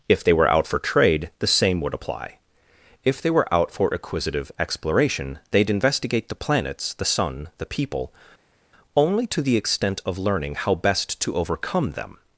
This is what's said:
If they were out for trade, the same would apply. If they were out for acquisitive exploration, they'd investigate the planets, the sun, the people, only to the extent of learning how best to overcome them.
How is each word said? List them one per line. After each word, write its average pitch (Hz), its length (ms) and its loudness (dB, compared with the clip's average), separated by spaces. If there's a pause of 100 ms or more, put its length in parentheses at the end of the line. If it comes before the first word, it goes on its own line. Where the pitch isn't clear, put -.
If 95 160 4
they 87 100 4
were 80 160 4
out 80 180 4
for - 120 -2
trade, 80 500 2 (100)
the 127 80 -2
same 92 340 2
would 71 120 -4
apply. - 440 -8 (640)
If 135 180 0
they 165 80 0
were 165 220 2
out 87 200 2
for - 220 0
acquisitive 76 640 -4
exploration, 80 800 -2 (100)
they'd 104 220 2
investigate 113 580 0
the 107 60 -6
planets, 85 580 -4
the - 120 -8
sun, 76 520 -2
the - 80 -8
people, 69 480 -4 (840)
only 196 320 2
to 165 140 -2
the 131 140 4
extent - 480 0
of 92 140 -4
learning 87 380 -2
how 98 180 0
best - 460 0
to - 140 -2
overcome 87 580 -2
them. - 260 -10 (180)